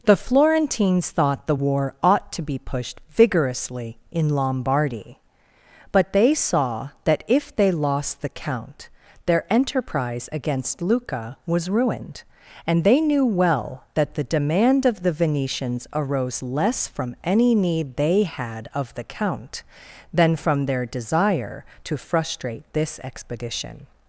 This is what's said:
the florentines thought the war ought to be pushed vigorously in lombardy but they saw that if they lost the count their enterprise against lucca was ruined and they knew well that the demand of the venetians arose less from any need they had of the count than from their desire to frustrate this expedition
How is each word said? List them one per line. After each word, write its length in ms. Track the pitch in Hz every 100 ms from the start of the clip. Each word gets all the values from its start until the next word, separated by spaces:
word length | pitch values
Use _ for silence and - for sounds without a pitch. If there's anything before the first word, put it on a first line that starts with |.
the 100 | -
florentines 960 | 196 - 262 311 320 302 - 196 185 -
thought 360 | - 143 139 -
the 100 |
war 420 | 143 139 139 135 _
ought 280 | 180 202 -
to 80 | -
be 180 | 151 135
pushed 400 | - 127 123 - -
vigorously 840 | - 226 180 131 127 - 123 117 - _
in 180 | 170 151
lombardy 880 | 143 135 131 127 139 151 117 107 - _ _ _ _ _ - -
but 200 | 196 185
they 240 | 196 247 302
saw 540 | - 160 127 113 139 _
that 200 | - 151 -
if 300 | 277 - -
they 160 | 196
lost 500 | 170 147 143 143 -
the 60 | 143
count 600 | - - 123 117 - - - - - -
their 180 | 170 -
enterprise 800 | 233 269 269 - 143 123 120 -
against 500 | 156 156 135 127 -
lucca 540 | 175 240 - 120 113 127 -
was 200 | 170 170
ruined 540 | 208 247 117 - - - _ - -
and 200 | - 170
they 160 | 165 277
knew 260 | 311 294 254
well 600 | 185 180 135 110 131 _ -
that 180 | 147
the 80 | -
demand 640 | 139 156 143 170 240 277 254
of 160 | 202
the 100 | 175
venetians 760 | 156 160 147 131 - 127 123 -
arose 520 | 156 139 139 127 -
less 420 | 127 135 190 254 -
from 300 | - 123 -
any 320 | 170 208 247 226
need 400 | 180 160 143 123
they 260 | 151 190
had 460 | 190 - 117 110 110
of 200 | 143 127
the 100 | -
count 600 | 117 - 202 117 120 - - - - - -
than 220 | 165 165 160
from 300 | 170 143 139
their 200 | 131 123
desire 800 | 131 110 160 208 165 101 104 - -
to 100 | -
frustrate 680 | 147 - 170 151 - 123 113 -
this 260 | 151 151 -
expedition 880 | 127 - - 117 120 - 117 113 135 _